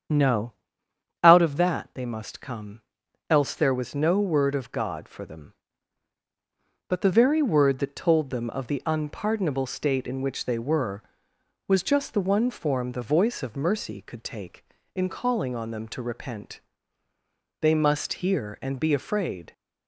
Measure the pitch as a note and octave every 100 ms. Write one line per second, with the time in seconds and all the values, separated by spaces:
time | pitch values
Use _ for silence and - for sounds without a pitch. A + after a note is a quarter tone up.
0 | _ D3+ C#3 A2+ A#2 _ _ _ _ _
1 | _ _ E3 F3 E3 C#3+ F3+ C3+ - -
2 | B2 A2+ G#2 - - A2+ G#2 A2 _ _
3 | _ _ _ D3+ C#3 - C#3+ B2+ B2 C#3+
4 | D#3 G3 G3 D3+ C#3 C3+ B2+ C3 G#2+ D#2+
5 | - - F#2 D#2+ D2 _ _ _ _ _
6 | _ _ _ _ _ _ _ _ _ F#3
7 | G3 F3+ B3+ D#4 C4+ D#3 C#3 C3 C#3 -
8 | - D#3+ C#3 B2+ A#2 - A#2+ C#3+ - D#3
9 | D3+ - G#3+ G#3+ F3 C3+ C3 - D3 C3+
10 | B2 C3 C3+ - - A#2 B2 D#3 A2+ G2+
11 | _ _ _ _ _ _ - F#3+ - C#4+
12 | - G#3 F#3 G3+ A#3+ - D3+ C3 B2 B2+
13 | A2 D#3 A3 - B2 A#2 D3+ G#3+ - G#2
14 | - A2+ - A2+ F#2 - _ _ _ -
15 | F3+ - B3 A#3+ C3 B2 A2+ A2 A2 -
16 | A#2+ A2+ - A2 G2+ - _ _ _ _
17 | _ _ _ _ _ _ D#3 D#3 D3+ D3
18 | - - F#3 F3 G#2+ G#2 C3+ C3+ D#3 C#3+
19 | - G#3 D#3 F2+ E2+ _ _ _